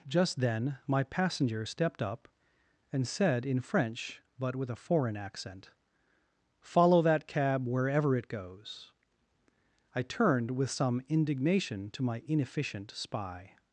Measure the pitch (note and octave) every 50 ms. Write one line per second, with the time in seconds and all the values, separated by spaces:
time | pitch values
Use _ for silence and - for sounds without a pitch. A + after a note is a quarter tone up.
0 | _ C#3 C3+ E3+ F#3 F3 - C3+ B2 A#2+ A2+ A2 A#2 C#3+ C#3 - _ - C3+ C3+
1 | C3 _ - - F#3 F3 - - D3 A#2 A2 A2 A2 - - - E3 - - -
2 | A#2 G2 A2 - _ - _ _ _ _ _ _ _ _ _ _ _ _ - C3+
3 | B2+ - - - G3+ F3 B2+ A#2+ B2 C#3 C3 B2+ B2 - - G3 B2+ A2+ A2+ -
4 | - - - - _ _ _ - C3 B2+ B2+ C3 C3+ A#2 A#2 - - - F3 D#3+
5 | C3 A2+ G#2 G2+ G2+ F#2+ - - - G#2 F#2+ F#2+ - - _ _ _ _ _ _
6 | _ _ _ _ _ _ _ _ _ _ _ _ _ - - F3 F3 F3 F3+ E3+
7 | D#3 E3 D#3 D3+ - - - D3+ C#3 C#3 C3+ C3+ C3 A#2+ B2 B2+ B2+ C3+ C#3 D3+
8 | D3 C#3+ C3 B2 A2+ _ - G#2 F#2 F2+ F#2 G2+ G#2+ - - - - - _ _
9 | _ _ _ _ _ _ _ _ _ _ _ _ _ _ _ _ _ _ _ B2+
10 | B2+ _ - - A#3 F#3+ C3+ B2 A#2 A2+ C3 B2+ C3+ B2+ - - C#3+ B2+ A#2+ B2+
11 | - - D#3 D#3+ D#3 C#3+ D3 C3 B2+ D#3+ F#3+ G3+ - - A2 F#2+ G2 G#2+ - -
12 | C3 B2 A2+ A#2 - C#3 D#3 D#3 C3 - - D#3+ C#3 - - G2+ G2 A2 - -
13 | - - - A2 G2+ F#2 F2+ F2+ F#2+ G2 - _ _ _